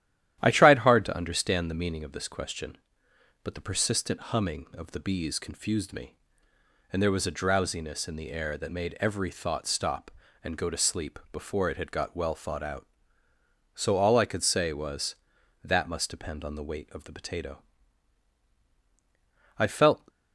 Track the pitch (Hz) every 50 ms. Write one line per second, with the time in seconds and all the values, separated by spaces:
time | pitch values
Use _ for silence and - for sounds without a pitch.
0 | _ _ _ _ _ _ _ _ - 120 - - 170 151 143 120 107 131 120 113
1 | 95 - - 85 87 85 85 - - - 95 90 85 82 80 82 87 85 80 78
2 | 76 73 - 85 - - - - - - - - - 67 - _ _ _ _ _
3 | _ _ _ _ _ _ _ _ _ - - - - - 92 - - - 117 -
4 | - - - - - - - 117 104 87 76 80 80 - - - 82 - - -
5 | - 98 95 90 80 76 - - - - - - - 107 107 107 92 - - -
6 | - - _ _ _ _ _ _ _ _ _ _ _ _ _ _ _ _ - 95
7 | 101 104 98 95 - 92 78 - 90 95 95 98 92 85 - 87 78 76 71 -
8 | - - 80 78 80 62 65 82 80 76 73 73 80 - 85 90 87 87 - -
9 | - 110 104 101 95 85 - - - 87 80 65 - - - - - 82 69 -
10 | - - - - - - _ _ - 80 82 - 87 87 80 - - - - 92
11 | 80 71 _ - - - - 76 - - - 101 92 85 78 - 85 - - 73
12 | 73 - - 85 85 80 80 - - 82 76 73 76 76 71 65 - _ _ _
13 | _ _ _ _ _ _ _ _ _ _ _ _ _ _ _ - - 113 101 92
14 | 98 107 120 120 107 - - 90 - - - 101 87 82 76 71 76 73 73 85
15 | - - - _ _ _ _ _ _ _ _ _ - 87 92 90 80 82 85 78
16 | - - - - - 87 78 78 78 73 76 76 73 76 78 76 - _ - 80
17 | - - 73 - - - 90 85 78 71 69 - _ _ _ _ _ _ _ _
18 | _ _ _ _ _ _ _ _ _ _ _ _ _ _ _ _ _ _ _ _
19 | _ _ _ _ _ _ _ _ _ _ _ - 113 104 - - 151 151 - -
20 | _ - _ _ _ _